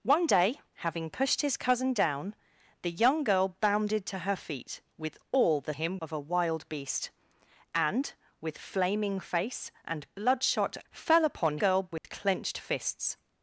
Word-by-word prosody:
One 305 +6 +5
day, 205 - +4 0.2
having 165 -2 -4
pushed 270 +3 +2
his 285 -2 +2
cousin 255 +1 +2
down, 195 - 0 0.5
the 175 - -1
young 250 - +4
girl 190 -5 +2
bounded 210 -1 +2
to 190 - -4
her 195 +3 0
feet 145 -8 -8 0.2
with 155 -1 -5 0.2
all 165 - +4
the 150 +2 -4
him 160 +5 -2
of 160 -1 -8
a 155 - -2
wild 165 +1 -1
beast, 140 -3 -3 0.6
and, 240 - +1 0.3
with 160 -1 -5
flaming 195 +1 -1
face 190 +7 -2
and 155 -3 -5
bloodshot 250 +6 +2
fell 325 0 +4
upon 160 - 0
girl 190 -1 +2
with 160 -2 -9
clenched 195 -2 -1
fists. - - 0
190 Hz, 150 wpm, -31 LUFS, 160-235 Hz, 0.6 s, One